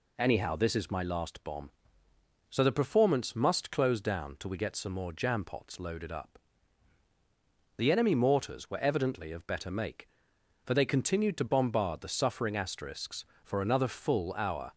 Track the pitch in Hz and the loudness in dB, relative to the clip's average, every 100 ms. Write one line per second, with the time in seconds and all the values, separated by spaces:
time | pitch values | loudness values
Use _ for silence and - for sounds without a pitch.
0 | _ - 123 110 98 78 110 113 90 95 | _ 0 4 4 2 2 2 2 -2 -2
1 | 87 85 82 - - 73 71 _ _ _ | -2 -2 -4 -8 -10 -8 -10 _ _ _
2 | _ _ _ _ _ - 131 147 135 214 | _ _ _ _ _ 2 2 2 2 4
3 | 214 135 - 113 139 185 - - 131 117 | 6 4 0 0 2 2 -4 0 2 2
4 | 107 92 71 71 95 92 104 - 101 92 | 0 -2 -6 -8 -6 -2 -4 -4 -6 -4
5 | 90 80 127 117 - - - - 85 82 | -6 -2 -2 -2 -4 -10 -12 -8 -8 -6
6 | 82 80 - - _ _ _ _ _ _ | -6 -8 -10 -20 _ _ _ _ _ _
7 | _ _ _ _ _ _ _ - 117 196 | _ _ _ _ _ _ _ 0 2 4
8 | 233 135 123 139 - 64 - 98 135 151 | 4 4 4 4 0 -12 -8 -2 0 2
9 | 131 127 80 82 - 90 92 98 95 - | -2 -2 -8 -10 -6 -6 -4 -4 -4 -8
10 | - _ _ _ _ _ - 131 135 139 | -20 _ _ _ _ _ 0 2 4 2
11 | - 196 214 - 127 135 127 110 92 76 | 2 2 2 0 2 2 4 2 0 -4
12 | - - 127 - 113 104 95 - 69 69 | -8 -2 -2 0 -2 -2 -4 -6 -10 -10
13 | - - - _ - 101 98 127 131 - | -12 -12 -16 _ -4 -2 2 2 0 -2
14 | - 120 87 92 101 78 65 | 0 0 0 -2 -2 -4 -6